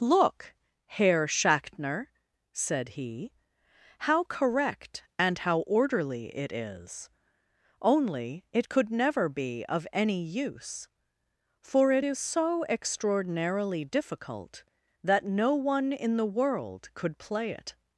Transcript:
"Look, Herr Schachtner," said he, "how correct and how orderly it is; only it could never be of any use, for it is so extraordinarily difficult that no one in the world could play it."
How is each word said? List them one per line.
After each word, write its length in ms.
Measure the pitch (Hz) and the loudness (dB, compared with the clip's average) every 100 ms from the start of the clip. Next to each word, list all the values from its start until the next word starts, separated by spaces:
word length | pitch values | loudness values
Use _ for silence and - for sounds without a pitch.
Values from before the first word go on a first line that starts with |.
"Look, 520 | 240 359 - _ - _ _ _ _ | 4 4 4 _ -20 _ _ _ _
Herr 400 | - 196 170 151 | 2 4 4 2
Schachtner," 800 | - 180 147 - - 143 156 277 _ _ _ _ | 2 4 4 2 -6 -4 -4 -8 _ _ _ _
said 460 | - - 143 123 - | -8 -2 -2 -4 -8
he, 360 | 123 113 220 _ _ _ _ _ - _ | -8 -8 -10 _ _ _ _ _ -20 _
"how 240 | - 320 | 2 2
correct 800 | 349 - 262 247 277 - - - _ - | 0 0 0 2 -2 -4 -16 -18 _ 0
and 180 | 185 175 | 0 2
how 220 | 180 165 - | 0 0 2
orderly 680 | 214 277 233 143 120 113 | 2 4 0 -2 -6 -8
it 160 | - 143 | -6 -6
is; 600 | 113 110 95 87 - - _ _ _ _ _ _ _ | -4 -6 -10 -14 -16 -16 _ _ _ _ _ _ _
only 600 | 220 302 254 135 117 156 _ | 4 4 2 -2 -6 -8 _
it 160 | 233 - | -2 2
could 220 | 262 220 | 2 2
never 400 | 233 269 294 170 | 2 2 2 0
be 340 | 139 131 120 | 0 -4 -4
of 220 | - 165 170 | -2 -4 -2
any 300 | 185 214 190 | 0 2 0
use, 680 | 165 196 269 - - - - _ _ _ _ _ _ _ | -2 -4 -6 -8 -12 -14 -16 _ _ _ _ _ _ _
for 320 | - 269 269 | 0 4 6
it 120 | 262 | 4
is 160 | 285 277 | 2 -4
so 460 | - 330 320 339 - | -2 0 0 0 -2
extraordinarily 1160 | 220 - - 214 202 180 165 170 196 202 175 | -2 -4 -2 0 0 0 -2 0 -2 -2 -4
difficult 800 | 143 277 - - - 107 87 - _ _ _ _ | -2 -2 -2 -10 -8 -10 -10 -18 _ _ _ _
that 220 | 170 196 | 2 2
no 280 | 202 196 233 | 2 0 2
one 360 | 294 269 277 269 | 2 2 0 0
in 240 | 277 233 | -2 0
the 160 | 226 214 | 0 0
world 600 | 202 277 220 107 92 - | 0 0 0 -6 -10 -14
could 240 | - 170 151 | -6 -6 -6
play 320 | - 214 226 | -6 -4 -4
it." 240 | - - - _ | -8 -12 -18 _